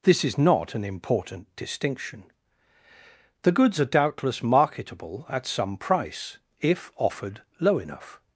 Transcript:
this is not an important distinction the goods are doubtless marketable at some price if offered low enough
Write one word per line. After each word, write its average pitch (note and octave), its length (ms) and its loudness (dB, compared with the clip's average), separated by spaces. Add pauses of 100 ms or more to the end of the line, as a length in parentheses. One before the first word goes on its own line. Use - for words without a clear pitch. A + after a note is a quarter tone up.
this F3+ 220 4
is A#2 100 -2
not C#3 380 2
an A2 100 -4
important G2 720 -4
distinction - 680 -8 (1200)
the F3+ 80 6
goods A#3+ 280 4
are C#3+ 180 2
doubtless C#3+ 440 0
marketable A#2 880 0
at C3 160 -6
some G2 320 -4
price - 640 -2 (200)
if E3+ 380 -2
offered G#2 460 -4 (160)
low F3+ 180 2
enough D2+ 440 -12 (140)